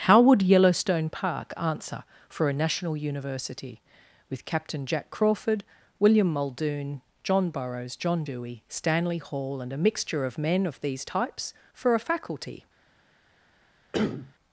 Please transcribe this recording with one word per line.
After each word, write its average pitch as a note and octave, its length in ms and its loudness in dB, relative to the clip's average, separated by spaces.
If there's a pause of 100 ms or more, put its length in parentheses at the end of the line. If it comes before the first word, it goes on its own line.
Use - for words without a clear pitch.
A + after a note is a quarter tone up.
How G3+ 140 8
would B3 220 8
Yellowstone F#3 720 4
Park D3+ 440 -6
answer - 500 -6 (220)
for D3+ 220 0
a C#3 40 0
National D#3 440 -2
University, C#3 840 -8 (480)
with - 140 -8
Captain D3 420 -4
Jack - 240 -4
Crawford, G#3+ 520 0 (360)
William G3+ 340 6
Muldoon, C#3+ 720 -4 (180)
John F#3+ 300 0
Burroughs, B2 440 -8
John E3+ 300 -2
Dewey, B2 460 -8
Stanley E3+ 480 0
Hall C#3 440 -6
and B2+ 120 -8
a D3 120 -2
mixture - 380 0
of C3 160 -4
men F3 260 0
of D#3+ 140 -6
these C3+ 240 -4
types, - 540 -6 (180)
for A#3+ 220 0
a A3+ 60 0
faculty? - 640 -6 (1900)